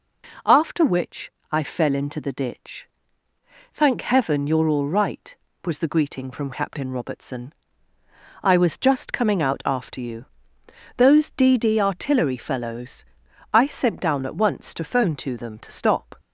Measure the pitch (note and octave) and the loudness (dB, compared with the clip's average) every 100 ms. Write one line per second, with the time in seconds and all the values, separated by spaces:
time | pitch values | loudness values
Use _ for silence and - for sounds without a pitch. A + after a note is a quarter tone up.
0 | _ _ - - - C4 D#4 - D#4+ F3 | _ _ -20 -6 4 4 4 2 2 2
1 | - - - _ _ D#3 D3 - D#3 C#3 | -2 -10 -16 _ _ -4 -4 0 0 0
2 | C#3+ D3+ C#3 C3 C3 - - - - _ | -2 -4 -6 -4 -6 -6 -16 -18 -20 _
3 | _ _ _ _ _ - _ - D4 A3 | _ _ _ _ _ -20 _ 0 0 0
4 | - B3+ A3+ D3 C#3+ D#3+ D#3+ D3 C#3+ F#3+ | 0 0 2 -2 2 2 2 0 0 0
5 | F#3 - - - _ _ - D#3 D#3 E3 | -2 -4 -16 -20 _ _ -6 -4 0 0
6 | D3 - C3 B2+ C#3 - C#3+ D3 C3 B2+ | 0 -4 -8 -6 -8 -4 -6 -4 -6 -6
7 | - - - B2 B2 _ _ _ _ _ | -6 -10 -8 -10 -10 _ _ _ _ _
8 | _ _ - - G3 F3+ F3 - C4 C4 | _ _ -20 -4 2 4 4 2 0 2
9 | - - A3 G3 C#3 C#3 C#3 C3 - - | -4 -2 0 2 0 0 -2 -2 -4 -10
10 | A#2+ A2+ - _ _ _ - - - - | -8 -10 -14 _ _ _ -20 -20 -20 4
11 | B3+ D4+ D4+ - C4 B3+ A3 A3 G3 F#3 | 6 6 4 2 4 4 2 2 0 -2
12 | - C#4 D3+ B2+ - C3 A#2+ A#2 B2 - | 0 2 2 -2 -4 -4 -4 -8 -10 -12
13 | - _ _ _ - A3 C#4 - B3 E3 | -14 _ _ _ 0 2 2 0 -2 0
14 | E3+ C#3+ C3 E3 G#3 C#3 - - D#3+ B3 | -2 0 -2 0 -2 0 -6 -6 -2 0
15 | G3+ C#3+ C#3 A#2+ A#2+ A2 - - - E3 | 0 -2 -6 -6 -8 -12 -8 -2 0 0
16 | _ - _ | _ -20 _